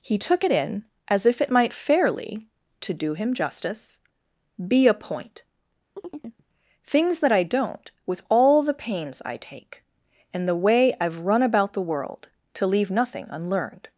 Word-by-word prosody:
He 215 - -2
took 355 - +1
it 375 - +2
in 210 -1 -1 0.2
as 200 +1 +1
if 240 0 +4
it 285 -1 0
might 245 -2 +4
fairly, 220 -8 0 0.4
to 190 - -3
do 155 -2 -4
him 215 +9 -3
justice, 255 - -5 0.6
be 250 +8 +3
a 230 - +7
point. 210 - -11 1.4
"Things 330 +3 +1
that 285 -6 +3
I 185 -4 +4
don't 250 +6 -4
with 180 -1 -5
all 270 +7 +6
the 290 0 -3
pains 165 - -6
I - - -7
take - - -16 0.5
and 180 0 -4
the 175 0 -1
way 245 +5 +5
I've 165 -1 -3
run 210 +7 +2
about 205 -5 +2
the 190 -4 -5
world 145 -4 -6 0.3
to 195 - -1
leave 200 +1 +1
nothing 245 +5 -3
unlearned?" 180 +2 -5
215 Hz, 165 wpm, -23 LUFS, 185-255 Hz, 1.4 s, a